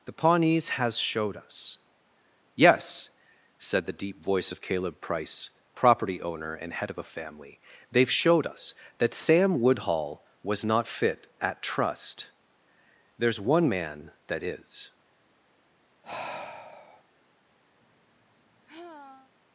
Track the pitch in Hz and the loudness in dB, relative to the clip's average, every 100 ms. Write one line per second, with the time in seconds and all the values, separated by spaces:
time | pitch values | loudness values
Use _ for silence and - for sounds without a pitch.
0 | - - 160 170 160 165 - - 123 110 | -16 0 4 4 4 2 0 -2 -2 -2
1 | - 113 107 92 - - - - _ _ | -4 -2 -4 -6 -10 -6 -6 -6 _ _
2 | _ _ _ _ _ - 170 - - - | _ _ _ _ _ 6 6 6 -2 -4
3 | - _ _ _ _ _ - 98 90 82 | -6 _ _ _ _ _ -2 -2 -2 -8
4 | 98 95 85 98 - - - 92 90 - | -10 -8 -2 0 -2 -8 -6 -4 -4 -8
5 | - 82 80 - - _ _ - 123 117 | -6 -4 -2 -2 -4 _ _ 4 4 6
6 | 98 90 85 80 78 80 85 - 104 87 | 0 -4 -6 -8 -10 -10 -10 -8 -8 -8
7 | 82 - 78 76 71 71 - - - 120 | -10 -12 -12 -14 -18 -20 -20 -20 -2 2
8 | 127 - 170 170 - - - - - _ | 2 4 4 4 2 -6 -12 -14 -20 _
9 | 117 - - 165 190 156 120 120 101 82 | -2 0 4 6 6 4 4 4 2 0
10 | 73 78 _ _ 95 104 110 113 117 - | -2 -10 _ _ -4 -2 2 2 0 0
11 | 110 78 - _ 95 - - - 107 80 | 0 0 -12 _ -4 -4 -6 -2 -2 -2
12 | - - - _ _ _ _ _ _ _ | -6 -6 -14 _ _ _ _ _ _ _
13 | _ - 117 101 101 160 160 92 80 73 | _ -2 -2 0 2 4 4 0 -4 -10
14 | 78 _ - 82 87 78 - - - _ | -16 _ -8 -4 -4 -8 -12 -16 -16 _
15 | _ _ _ _ _ _ _ _ _ _ | _ _ _ _ _ _ _ _ _ _
16 | - - - - 156 - - - - - | -16 -12 -12 -12 -14 -16 -20 -20 -20 -20
17 | _ _ _ _ _ _ _ _ _ _ | _ _ _ _ _ _ _ _ _ _
18 | _ _ _ _ _ _ _ 320 349 302 | _ _ _ _ _ _ _ -18 -18 -18
19 | 277 269 269 _ _ | -20 -20 _ _ _